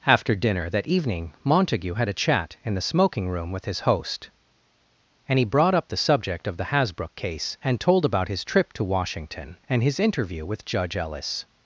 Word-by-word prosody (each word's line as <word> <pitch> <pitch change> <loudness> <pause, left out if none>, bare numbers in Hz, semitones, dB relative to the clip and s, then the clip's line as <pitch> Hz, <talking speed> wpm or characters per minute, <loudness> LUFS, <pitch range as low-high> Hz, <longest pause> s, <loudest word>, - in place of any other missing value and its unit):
After - - +6
dinner 95 -4 0
that 100 0 -1
evening 115 - -1
Montague 145 - +2
had 120 +1 0
a - - -2
chat - - +1
in 110 - -3
the 95 - -2
smoking 165 - +2
room 85 -1 -5
with 95 -1 -7
his - - -4
host; - - -1 1.0
and 130 - +3
he 130 - +5
brought 155 - +4
up 170 - +1
the - - 0
subject 95 - +1
of 95 -5 -4
the - - -5
Hasbrook 130 - 0
case, - - -5
and 125 -3 +1
told 180 +1 +4
about 95 -10 +1
his 100 -3 -3
trip 195 -2 +2
to - - -3
Washington, 90 -5 -4
and 125 -3 +2
his 140 0 +1
interview 125 - 0
with 105 +5 -7
Judge 90 +1 -2
Ellis. 80 -5 -4
105 Hz, 195 wpm, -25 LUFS, 90-145 Hz, 1.0 s, After